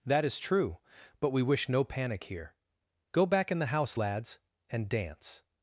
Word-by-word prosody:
"That 145 +3 +3
is 145 - +1
true, 190 - +1 0.4
but 150 - +2
we 130 -1 +2
wish 140 +1 +2
no 130 +2 +4
panic 125 -7 -4
here. 85 -5 -11 0.6
Go 180 +3 +6
back 190 0 +3
in 180 - +1
the 155 - +1
house, 145 -4 +1
lads, 105 +1 -2 0.3
and 115 -3 -3
dance. 100 -8 -4
130 Hz, 180 wpm, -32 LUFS, 110-150 Hz, 0.6 s, Go